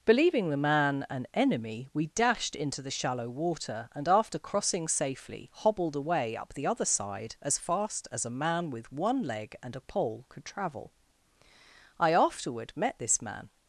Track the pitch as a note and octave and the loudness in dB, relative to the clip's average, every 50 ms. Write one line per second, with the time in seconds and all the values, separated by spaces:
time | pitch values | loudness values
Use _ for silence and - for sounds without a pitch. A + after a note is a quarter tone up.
0 | _ - A3+ B3+ D#4+ F4+ F4 B3 F#3+ D#3+ C#3+ C#3 D3 D3 D3+ D3+ D3 C#3+ C#3 C#3 | _ 6 6 8 6 6 4 4 2 2 2 2 4 4 4 4 4 4 2 0
1 | C#3 - C#3 B2+ B2+ - - - C4+ C#4 F3+ A#2+ A2 A2 A2 A2+ C3 - _ D3+ | -4 -6 -6 -8 -8 -2 0 2 4 4 2 0 -2 -6 -8 -8 -10 -4 _ -2
2 | E3 D#3 _ - A#3 A#3+ A#3 - - - - - D3+ C#3+ - - C3 C3+ - - | -2 -2 _ 2 2 2 2 0 -4 -6 -4 -4 -4 -4 -4 -6 -8 -8 -6 -2
3 | - C#3 B2+ B2 A#2 B2 A#2+ C3+ E3 F3 E3 - - - A2 A2 A#2 - - D3 | -2 -2 -2 -2 -4 -6 -4 -2 -2 -2 -2 -2 -6 -8 -6 -8 -8 -8 -8 -4
4 | C#3+ D#3+ F#3 G#3+ A3 - - D#3 - - - G3+ - - - F3+ D#3+ D#3 - - | 4 6 6 6 6 2 -6 -8 -6 -2 -2 0 0 0 -2 0 0 0 0 0
5 | D3+ C3+ C3+ - - - G#2+ G#2+ - - _ - - G#3+ G#3+ - F3 D#3+ C#3+ D3 | 0 -2 -2 -6 -10 -12 -12 -12 -12 -16 _ 2 2 2 4 4 -2 0 0 -2
6 | C#3 D#3+ F3 D#3 B2 A2+ A2+ G2+ - _ - C#3 C3+ F3 A3+ - A3 - - - | 0 0 0 0 0 -2 -4 -6 -10 _ -8 -4 -2 -2 0 0 0 0 0 0
7 | G2+ G2+ G2 G2+ A2 A2 - _ - - - - - - E3+ G3 G#3 G#3 - - | 0 -6 -8 -8 -10 -12 -12 _ -2 -2 -2 -2 0 0 0 0 0 -2 -4 -8
8 | - - A#2+ A2+ - A#2 A#2+ C3 D3 E3 E3+ F3 F3 D#3 B2+ A2+ A2+ - B2+ C#3+ | -8 -6 -6 -6 -4 -4 -4 -2 -2 0 0 0 -2 -4 -6 -8 -10 -10 -6 -2
9 | F3+ A3 C4 C4+ G#3+ C3+ A2 G#2+ G#2+ G#2+ - - - B2+ A#2+ C3+ _ - - G3+ | 0 0 0 0 0 -2 -4 -6 -8 -10 -14 -14 -12 -10 -12 -12 _ -4 -2 0
10 | E3 A#2+ A2 A#2 C3 _ - D3 - - - G3+ G3 E3+ C#3 G#2+ - - _ _ | 0 0 -2 -6 -12 _ -20 -16 -16 -12 -8 -6 -6 -4 -6 -8 -12 -12 _ _
11 | _ _ _ _ _ _ _ _ _ - - - - - - - - - _ - | _ _ _ _ _ _ _ _ _ -20 -20 -20 -20 -20 -20 -20 -20 -20 _ 2
12 | F3 D#3+ E3 F#3+ C#4 E4+ - - - D#3 A#2+ A2+ A#2 - - D3 G3 C#3 - - | 4 6 6 6 6 4 2 -4 -8 -6 -6 -6 -10 -10 -4 -2 -2 -2 -2 -4
13 | B2 A2 - - A#2+ G#2 G#2+ G#2 A2 A2 _ _ _ | 0 0 0 0 0 -8 -10 -10 -12 -16 _ _ _